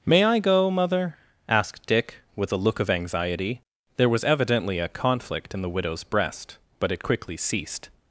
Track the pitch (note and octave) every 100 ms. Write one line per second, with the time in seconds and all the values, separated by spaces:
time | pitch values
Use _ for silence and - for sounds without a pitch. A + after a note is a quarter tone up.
0 | - E3+ G#3+ A#3 G3 F#3+ F#3+ F#3 F3+ F3+
1 | F3+ - _ _ - A2 G#2 - - A2+
2 | - - _ - G2+ G2 G#2 - G2+ F2+
3 | F2 E2+ F2 F2 G2 B2 _ _ _ -
4 | B2 A2+ - D3+ A#2 A#2+ F#2+ F2 F2 -
5 | B2+ B2 - E2 - G2 F#2 F2+ D#2+ E2
6 | - G#2 D#2+ - - - _ _ - F#2
7 | - A#2+ - F2 - G#2 - - - _
8 | _